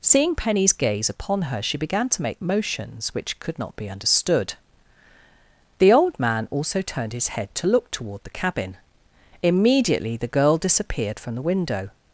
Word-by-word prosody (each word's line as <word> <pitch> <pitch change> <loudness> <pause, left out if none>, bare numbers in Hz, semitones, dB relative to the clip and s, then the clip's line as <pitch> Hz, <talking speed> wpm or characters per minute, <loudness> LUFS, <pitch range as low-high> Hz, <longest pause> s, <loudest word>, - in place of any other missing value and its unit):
Seeing 295 +5 +6
Penny's 205 - +3
gaze 105 +1 0
upon 200 -2 -3
her, 135 -8 -5
she 150 - -2
began 195 - -2
to - - +1
make - - -5
motions 180 - -3
which - - -6
could - - -8
not - - -8
be 105 - -9
understood. 100 +3 +2 1.2
The 190 +2 +8
old 320 +8 +5
man 115 -1 0
also 150 +7 -2
turned 115 - -6
his 120 - -1
head 105 -3 -7
to 175 - -1
look 245 +4 +2
toward 100 -5 -8
the - - -15
cabin. 95 - -4 0.7
Immediately, 185 - +3
the 120 - -5
girl 145 +5 +3
disappeared 160 - 0
from 120 -1 -8
the 130 - -7
window. 165 - -2
155 Hz, 170 wpm, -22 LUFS, -, 1.2 s, The